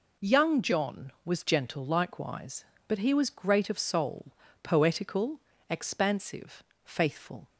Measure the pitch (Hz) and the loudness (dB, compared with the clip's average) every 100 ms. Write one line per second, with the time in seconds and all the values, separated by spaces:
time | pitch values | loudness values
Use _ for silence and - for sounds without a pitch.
0 | _ _ 196 269 320 294 - 170 135 - | _ _ 2 4 6 2 2 0 0 -8
1 | 135 _ 170 175 - 156 123 143 131 165 | -14 _ -4 -4 2 0 0 -8 -2 0
2 | 175 - - - 135 - - _ _ 208 | -2 -6 -10 -8 -12 -16 -18 _ _ -2
3 | 233 285 277 - 185 202 196 202 - 170 | 2 2 0 -2 2 2 2 -4 -2 -2
4 | 139 50 - _ - _ - 127 160 - | -2 -6 -14 _ -20 _ 2 4 6 2
5 | 196 196 240 311 _ _ _ 165 - - | -4 -2 -2 -6 _ _ _ -8 -6 0
6 | 196 202 - 135 - - _ _ - - | 0 0 -4 -12 -14 -20 _ _ -10 0
7 | 160 - - 113 - | 0 0 -16 -16 -16